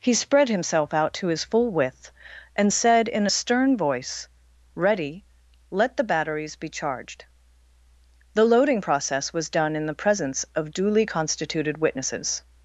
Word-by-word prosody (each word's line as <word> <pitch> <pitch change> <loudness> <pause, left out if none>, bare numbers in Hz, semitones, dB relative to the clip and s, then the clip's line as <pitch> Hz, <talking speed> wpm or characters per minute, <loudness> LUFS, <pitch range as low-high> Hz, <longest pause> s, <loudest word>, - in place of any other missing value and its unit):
He 245 -2 +3
spread 280 +5 +4
himself 165 -6 0
out 155 0 +1
to 190 - -4
his 165 -2 -1
full 235 +2 +1
width, 130 - -3 0.4
and 205 -1 +3
said 230 +1 +5
in 210 -3 -1
a 195 - +3
stern 260 +2 +3
voice, 135 - -3 0.5
"Ready! 180 -3 -1 0.5
Let 225 +7 0
the 285 - +2
batteries 155 -4 -2
be 160 - -10
charged." 135 - -8 1.1
The 220 +1 +6
loading 235 -2 +4
process 140 -3 -1
was 165 -2 -3
done 155 -2 0
in 155 0 -3
the 155 -1 -5
presence 160 -11 0
of 155 -1 -4
duly 210 +5 +2
constituted 155 -2 -3
witnesses. 130 - -2
165 Hz, 150 wpm, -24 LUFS, 155-220 Hz, 1.1 s, The